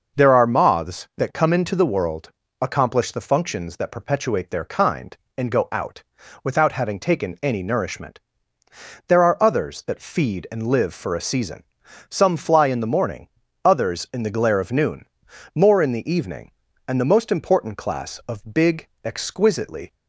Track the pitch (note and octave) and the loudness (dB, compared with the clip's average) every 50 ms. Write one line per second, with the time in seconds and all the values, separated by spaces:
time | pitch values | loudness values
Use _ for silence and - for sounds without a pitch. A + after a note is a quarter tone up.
0 | _ _ _ C#3 C#3+ C#3 C3 B2 A#2+ A#2+ A#2 C#3+ F3+ D#3 F#2 E2 D#2+ E2+ F2+ - | _ _ _ 4 6 8 8 6 6 4 4 4 4 4 2 0 -4 -8 -10 -12
1 | - _ _ - A#2+ G#2+ _ - E3 D#3+ E3+ F3 F3+ - F#3 E3+ F#3 C3+ G2 F#2+ | -16 _ _ -4 -4 -4 _ 0 2 2 4 2 0 -2 0 0 0 2 2 0
2 | F2 E2 D#2+ D#2+ - - _ _ _ _ _ _ C3 - - D3 C3 A#2+ B2 B2 | 0 -2 -4 -6 -12 -16 _ _ _ _ _ _ -6 -2 0 0 0 2 2 0
3 | A2+ - - A#2+ - - C#3 D3 C3+ - - F#2+ E2+ E2+ E2 _ G2 - - - | 0 0 -8 -10 -2 0 0 0 0 -4 -6 -6 -8 -8 -6 _ -8 -8 -8 -14
4 | - - C#3+ C#3 - C3 G#2+ F#2+ F2+ _ - E2+ - _ - - G3 C#3 E2 B1+ | -4 -4 -4 -2 0 -2 -2 -2 -2 _ -6 -6 -6 _ -2 0 0 0 0 -4
5 | B1+ - - _ _ _ _ - B2+ A#2+ A2 A#2 G2 - - G2+ - - _ - | -12 -16 -20 _ _ _ _ -6 -4 0 0 0 0 0 -4 -6 -6 -8 _ -20
6 | _ _ _ _ - - - - _ C#3 C3 D#3 D#3 D3+ - C#3+ B2+ G#2+ G#2 F#2+ | _ _ _ _ -20 -20 -20 -8 _ -2 2 2 2 2 0 -2 -4 -4 -4 -6
7 | - E3+ F3 D3 - F2+ E2+ _ - C#3+ A#2 G2 F2+ F#2+ A#2+ A#2 F#2 E2+ - - | -2 -2 -2 -2 -2 -8 -6 _ -4 -4 -2 -2 -4 -2 -2 -2 -2 -4 -8 -12
8 | E2 B1+ _ - _ _ _ _ _ _ _ _ _ _ _ - - - - - | -14 -16 _ -20 _ _ _ _ _ _ _ _ _ _ _ -20 -20 -20 -20 -20
9 | _ - F3+ F3 F3 F3 E3+ E3+ - A3 D#3 A2 D#2+ C#2+ C#2 - _ - G2+ - | _ 2 4 6 6 4 4 4 2 2 2 0 -4 -4 -10 -12 _ -8 -8 -8
10 | - - - F#3 D3+ A2+ G2 F2+ D#2 - - A2+ A2 A#2 C3+ C3 G#2 E2+ E2 - | -10 -6 -2 -2 0 0 -2 -6 -8 -10 -10 -8 -2 0 0 0 0 -2 -4 -8
11 | - G#2 F2 E2 - - - C3 A2+ E2 - - _ _ _ _ _ - - - | -6 -4 -4 -4 -4 -4 -4 -4 -4 -6 -10 -16 _ _ _ _ _ -20 -20 -20
12 | - _ - - G3+ F#3+ F3 C#3+ - - D#3+ D#3 D3+ C3+ B2+ A#2+ A2+ A2+ C#3 F3+ | -20 _ 0 0 2 2 2 -2 0 2 4 4 4 2 0 -2 -4 -2 -2 -2
13 | F3+ G#2 D2 B1+ - _ _ _ _ _ _ _ _ F3+ F#3+ C3+ A2 F#2 F2 E2+ | -2 -4 -6 -10 -16 _ _ _ _ _ _ _ _ 2 2 4 2 -2 -2 -6
14 | - _ - B2 A2+ G#2+ G2+ A2+ A#2 A2+ G#2+ G2 F#2 - A#2 C#3+ D#3 A2+ D2+ - | -8 _ -8 -6 -6 -4 -2 0 2 2 2 2 0 0 0 0 0 0 -4 -8
15 | - _ _ _ _ _ - - - - _ D3 F#3 G#3 G#3 F#3+ D#3+ C3+ A#2+ A2+ | -16 _ _ _ _ _ -20 -20 -20 -8 _ 4 4 6 6 4 2 0 -2 -4
16 | - C3+ F3 F3 B2 F#2+ D2+ A#1 A1 - _ _ _ _ _ _ _ - C3 B2+ | -4 -2 -2 -2 -2 -4 -10 -12 -14 -18 _ _ _ _ _ _ _ -4 -2 0
17 | B2 C#3 F#3+ A3+ A3 - G#3 D#3+ - - - - - A2 G2+ - - G2+ E2 C#2 | 2 4 4 2 4 0 -4 -4 2 0 0 0 0 -4 -10 -6 -6 -6 -6 -6
18 | C#2 - - - - - A#2 G#2+ - A2 G#2+ D#3 E3 E3+ E3 D#3+ - _ _ _ | -8 -10 -14 -14 -10 -10 -10 -10 -12 -4 0 2 2 2 0 -2 -12 _ _ _
19 | - A2+ - - - - - - G3 A3 F3+ - - - D#2 D2 D#2+ - _ _ | -10 -10 -8 -8 -12 -10 -4 2 2 2 2 0 -8 -8 -10 -14 -14 -14 _ _
20 | _ | _